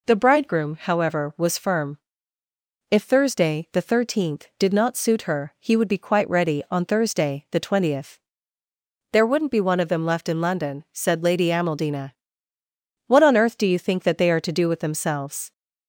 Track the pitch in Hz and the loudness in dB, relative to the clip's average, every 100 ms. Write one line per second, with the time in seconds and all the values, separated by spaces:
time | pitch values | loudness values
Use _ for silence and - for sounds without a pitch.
0 | - 220 247 302 277 165 151 156 - 170 | 0 2 4 2 0 -4 -4 -6 -4 0
1 | 160 156 147 - 170 - 196 175 143 147 | 0 -2 -6 -2 -4 -2 -2 -2 -4 -10
2 | _ _ _ _ _ _ _ _ _ 208 | _ _ _ _ _ _ _ _ _ -2
3 | - 262 277 - 160 156 170 180 - 233 | 2 2 2 0 0 0 -4 -6 0 -2
4 | 240 220 170 143 - _ 190 202 240 - | 0 -2 -2 -4 -12 _ 0 2 0 -2
5 | - 226 - 147 143 _ - 226 226 196 | -2 -2 -2 -6 -6 _ 0 0 2 -2
6 | - 208 - 175 170 147 - 180 180 214 | 0 0 2 0 0 -2 -4 -4 -2 0
7 | 226 - 151 139 _ 170 - 196 170 139 | 0 -2 -2 -4 _ -6 -2 -2 0 -4
8 | 135 - _ _ _ _ _ _ _ _ | -10 -20 _ _ _ _ _ _ _ _
9 | _ 214 226 294 302 226 185 180 165 165 | _ 2 2 0 0 0 2 0 0 -2
10 | 165 165 - 165 170 185 147 139 _ - | -2 -4 -2 -2 -2 -2 -6 -8 _ -6
11 | - 165 170 180 170 170 170 151 151 143 | -2 0 0 0 0 0 -2 -2 -4 -4
12 | 135 _ _ _ _ _ _ _ _ _ | -10 _ _ _ _ _ _ _ _ _
13 | _ 262 302 226 226 - 196 180 - 185 | _ 6 6 6 2 2 0 0 0 -2
14 | 180 165 175 165 170 160 170 165 156 156 | -2 2 2 2 -2 0 0 0 -4 -4
15 | 165 147 139 - - _ _ _ | -4 -4 -8 -12 -14 _ _ _